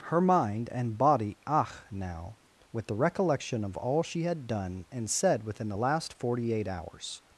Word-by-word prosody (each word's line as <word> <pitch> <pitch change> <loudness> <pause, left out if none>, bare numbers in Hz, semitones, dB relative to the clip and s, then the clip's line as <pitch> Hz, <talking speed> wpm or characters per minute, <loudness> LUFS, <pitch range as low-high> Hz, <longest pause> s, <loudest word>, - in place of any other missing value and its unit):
Her 165 +2 +3
mind 120 - +4
and 120 -3 -3
body 110 -10 +4
ach - - +3 0.2
now 95 +1 -9 0.4
with 115 -2 -5
the 110 - -3
recollection 150 - +1
of 95 -2 -7
all 140 +7 +1
she 170 0 -3
had 165 -7 -2
done 95 -5 -4
and 115 -4 -6
said 165 - +4
within 110 0 -6
the 100 - -5
last 150 +9 0
forty 120 -2 -1
eight 105 -2 -1
hours. 90 -4 -8
115 Hz, 180 wpm, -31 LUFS, 105-150 Hz, 0.4 s, mind